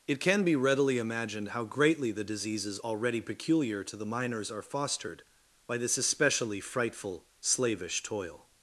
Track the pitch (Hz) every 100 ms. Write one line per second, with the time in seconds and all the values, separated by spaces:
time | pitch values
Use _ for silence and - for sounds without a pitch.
0 | - 139 175 202 180 147 135 139 139 123
1 | 113 117 113 107 101 120 110 123 151 156
2 | 123 104 101 107 104 107 101 98 117 107
3 | 120 117 101 104 - 160 127 101 95 104
4 | 107 117 123 113 101 107 - 139 139 -
5 | - 85 - _ _ _ - 120 120 -
6 | 123 - 143 - 117 101 - 127 117 -
7 | 104 87 _ _ - - 123 101 87 -
8 | - 107 90 76 - _